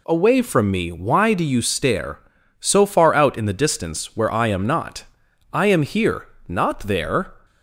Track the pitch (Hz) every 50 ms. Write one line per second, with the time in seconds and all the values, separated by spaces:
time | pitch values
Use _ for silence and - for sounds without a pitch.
0 | _ - 165 170 180 226 262 262 240 - - 127 107 101 95 92 87 85 87 82
1 | 90 107 147 180 214 226 220 175 170 143 131 120 110 - - - - 131 107 82
2 | 65 69 73 - _ _ _ _ _ _ _ _ - - - 202 202 196 - 180
3 | 165 156 - 143 147 127 - - 110 104 95 92 139 151 - - 95 82 78 -
4 | - - _ 104 110 98 - 113 117 113 101 90 98 113 156 160 - - - -
5 | - - _ _ _ _ _ _ _ _ - 143 185 214 196 165 143 - - 208
6 | 226 147 - - - - - - - - 87 104 143 247 302 - - 98 101 87
7 | 76 78 95 160 190 - - - _ _ _ _